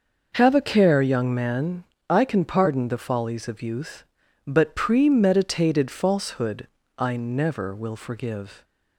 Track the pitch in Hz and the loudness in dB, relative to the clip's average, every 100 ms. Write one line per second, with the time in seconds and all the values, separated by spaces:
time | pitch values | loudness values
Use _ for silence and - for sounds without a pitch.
0 | _ _ _ - 247 277 - 214 185 143 | _ _ _ 4 4 4 2 4 6 6
1 | 135 127 127 123 120 123 165 175 - _ | 2 0 0 -2 -2 -2 -4 -6 -14 _
2 | _ 180 262 202 156 190 190 131 123 120 | _ 0 2 0 0 0 2 0 -4 -6
3 | - 123 117 117 - 110 117 117 160 - | -2 -4 -2 -6 -10 -8 -8 -8 -10 -16
4 | _ _ _ _ - 139 151 - - 240 | _ _ _ _ 0 2 2 -2 0 4
5 | 294 262 196 190 190 - 165 151 131 - | 4 4 4 2 0 0 0 2 -2 -2
6 | 185 196 - - 113 107 - _ _ - | -2 0 -6 -6 -6 -6 -14 _ _ -6
7 | 123 123 117 127 160 139 95 95 113 110 | -4 -4 -4 -4 -4 -4 -8 -8 -10 -10
8 | - 113 120 107 98 - _ _ _ | -10 -8 -8 -8 -10 -18 _ _ _